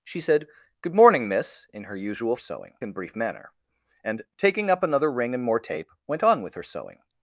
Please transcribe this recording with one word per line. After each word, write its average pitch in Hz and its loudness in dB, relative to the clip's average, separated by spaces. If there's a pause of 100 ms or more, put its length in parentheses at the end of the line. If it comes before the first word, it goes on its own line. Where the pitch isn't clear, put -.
She - -10
said 151 2 (340)
"Good 170 -6
morning, 196 8
Miss," - -2
in 104 -12
her 101 -12
usual 104 -2
sewing 50 -12
and 104 -10
brief 90 -10
manner; 87 -6 (500)
and 110 -6 (140)
taking 196 0
up 185 2
another 151 2
ring 120 -2
and 127 -4
more 117 2
tape, 80 -8 (180)
went 151 -2
on 208 4
with 87 -12
her 85 -10
sewing. 50 -14 (240)